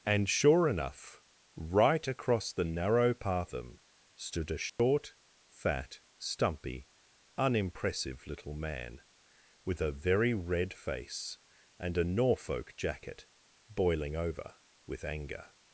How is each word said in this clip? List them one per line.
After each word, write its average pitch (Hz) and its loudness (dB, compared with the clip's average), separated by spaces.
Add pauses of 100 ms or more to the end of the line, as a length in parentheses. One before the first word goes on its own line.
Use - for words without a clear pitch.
And 104 4
sure 160 6
enough, 78 -4 (340)
right 104 4
across 120 0
the 90 0
narrow 104 2
path 90 -2
them 62 -10 (340)
stood - -4
a 76 -2
short, - 0 (320)
fat, - -4 (160)
stumpy, 69 -4 (480)
unimpressive 101 -2
little 73 -8
man, 65 -8 (640)
with 92 -2
a 78 0
very 90 2
red 90 -2
face, - -8 (400)
and 87 -2
a 87 4
Norfolk 90 0
jacket, - -6 (420)
boiling 80 0
over 82 -4 (300)
with 67 -8
anger. 76 -8 (200)